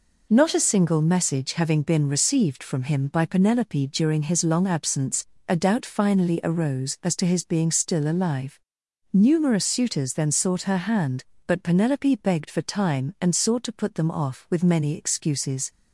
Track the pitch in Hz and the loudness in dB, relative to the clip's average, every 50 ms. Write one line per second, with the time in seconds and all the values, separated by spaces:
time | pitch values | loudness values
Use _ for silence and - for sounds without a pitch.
0 | _ _ _ _ _ _ 214 247 302 330 - 339 - - - 196 175 156 165 156 | _ _ _ _ _ _ 6 6 6 4 4 0 0 2 4 2 2 4 2 2
1 | 151 160 180 180 - - 143 135 131 - - - 170 156 160 151 143 - 165 151 | 2 2 2 2 0 0 -2 -4 -4 -4 -2 -2 0 2 2 0 2 2 0 2
2 | 147 139 143 135 - - 277 269 220 147 131 - - - - 131 127 139 151 135 | 2 0 0 0 0 0 2 2 0 0 -2 -6 -8 -6 -6 -4 -2 -2 -2 -2
3 | 135 143 - 165 165 - - 185 190 208 233 247 226 _ - 143 135 143 - - | -2 -2 0 0 0 2 2 2 4 4 2 0 -2 _ -2 -2 -2 -2 -2 -2
4 | 165 156 156 156 147 151 180 165 - 165 160 170 190 202 175 151 - - - 143 | 0 0 0 0 0 0 -2 0 0 2 2 2 2 0 -2 -2 -2 -4 -2 -2
5 | 135 127 - - - - - - _ - 185 160 180 185 208 247 - - - - | -2 -2 -4 -6 -8 -10 -20 -14 _ -2 -2 2 2 2 0 0 -4 -6 -2 0
6 | 208 202 202 190 180 170 165 165 - 165 165 170 165 147 135 131 131 135 - _ | 0 2 2 2 2 2 0 -2 -2 -2 -2 0 -2 -2 -2 -4 -4 -6 -8 _
7 | - 180 - - 196 170 180 175 - _ 175 160 165 165 - - - - 190 156 | -4 -4 -2 0 0 0 0 0 -2 _ -2 0 0 0 0 -2 -2 0 -2 0
8 | 143 151 160 180 190 170 143 131 135 139 - _ _ _ _ _ _ _ _ _ | 0 0 -2 -2 -2 -2 -2 -4 -6 -8 -14 _ _ _ _ _ _ _ _ _
9 | _ _ - 190 208 254 320 330 302 269 226 185 - - - - 254 226 - 151 | _ _ 4 4 6 6 4 4 2 2 2 2 0 -2 0 0 -2 0 0 -2
10 | 135 131 - - 156 151 143 - - 190 180 175 - 190 190 180 175 202 226 208 | -4 -2 -2 -2 -2 0 0 0 0 -2 -2 -2 -2 -2 -2 -2 0 0 0 0
11 | 160 135 127 131 - - - - _ - 180 180 _ 175 170 180 208 247 285 - | 0 -2 -4 -6 -8 -14 -20 -16 _ -2 -2 -2 _ 0 2 2 2 2 0 0
12 | - 277 269 - - 196 180 156 151 - - 165 - - - 208 202 175 143 131 | 0 0 0 0 0 -2 -2 -2 -4 -4 -6 -6 -6 -4 -4 -2 0 0 0 -2
13 | 131 143 - _ 185 180 170 - - 220 233 247 - - - - 208 202 _ - | -4 -6 -6 _ 0 0 0 2 0 0 0 -2 -4 -8 -6 -6 -6 -6 _ -2
14 | 160 165 - 170 147 135 127 - - _ 180 165 180 175 170 160 151 147 151 - | -2 -2 -2 -2 -4 -4 -6 -10 -6 _ -2 2 2 2 4 2 0 -2 -4 -4
15 | _ - - - - 160 143 135 - 143 135 135 - - _ _ _ _ | _ -4 -4 -2 -2 -2 -2 -2 -4 -4 -4 -6 -6 -8 _ _ _ _